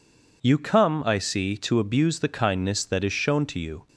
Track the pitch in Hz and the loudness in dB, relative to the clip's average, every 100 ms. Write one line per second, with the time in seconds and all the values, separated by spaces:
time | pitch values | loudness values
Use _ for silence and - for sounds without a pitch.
0 | _ _ _ _ 123 151 - 220 190 156 | _ _ _ _ 2 2 4 4 4 2
1 | 113 104 - 101 95 104 - 117 101 123 | 0 0 -2 -2 -2 -4 0 0 2 2
2 | 160 156 - - 110 92 95 101 - 95 | 0 0 -6 0 0 2 0 -2 -2 -2
3 | 98 - - 147 143 87 80 78 _ | -2 -2 0 0 -2 -4 -8 -10 _